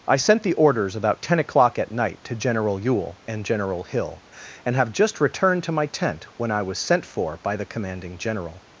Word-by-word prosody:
I - - +6
sent 210 +12 +5
the 190 -5 +1
orders 115 -10 +4
about 110 -1 0
ten 175 - +2
o'clock 125 -5 +4
at - - -2
night 115 +2 -2
to 120 - -7
General 110 -3 0
Ewell 125 +5 -2
and 110 -2 -6
General 100 -5 -2
Hill - - -5 0.4
and 120 - 0
have 130 -4 +2
just 210 - +2
returned 185 -2 +3
to 165 -1 -2
my 150 - +3
tent 165 +4 -3
when 120 -1 -3
I 105 -1 0
was 95 -2 -5
sent - - +2
for - - -5
by 100 - -1
the 105 -1 -7
Commanding 95 -4 -8
General. 90 -5 -6
115 Hz, 210 wpm, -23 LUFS, 100-150 Hz, 0.4 s, I